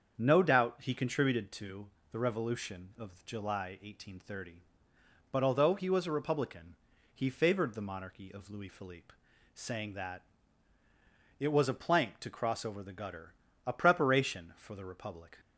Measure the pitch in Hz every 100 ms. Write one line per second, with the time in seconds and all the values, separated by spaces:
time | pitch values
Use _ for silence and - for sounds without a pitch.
0 | _ - 120 165 165 131 120 - - 123
1 | 123 - 135 120 98 - 101 98 101 _
2 | _ 113 123 110 113 120 - 92 90 110
3 | 107 87 - 117 104 101 92 95 104 101
4 | - 92 - 101 87 85 _ _ _ _
5 | _ _ _ 135 131 127 151 196 185 185
6 | 170 147 143 151 120 87 82 - _ _
7 | _ - 131 - 165 190 143 107 101 95
8 | 95 - 95 101 95 104 98 - 95 87
9 | - - _ _ _ - - 113 107 98
10 | 92 90 _ _ _ _ _ _ _ _
11 | _ _ _ _ 143 147 135 113 - 170
12 | 113 - 113 - 117 110 113 101 98 95
13 | 98 87 85 _ _ _ - - 175 170
14 | 139 131 135 - 85 - - 101 95 92
15 | 107 85 85 - _